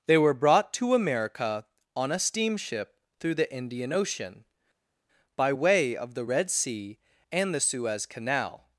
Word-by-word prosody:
They 160 - +8
were 150 -2 +6
brought 150 +9 +5
to 245 -1 0
America 110 - 0 0.3
on 130 +3 -2
a 175 - -1
steamship 220 - -1 0.2
through 165 -1 -2
the 160 -3 0
Indian 125 +1 -7
Ocean, 195 +1 -3 0.9
by 135 +1 +2
way 140 -3 +3
of 120 0 -10
the 125 - -5
Red 155 +10 0
Sea 110 - -1 0.3
and 185 +2 0
the 145 - -2
Suez 115 -6 0
Canal. - - -4
140 Hz, 150 wpm, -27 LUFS, 120-185 Hz, 0.9 s, They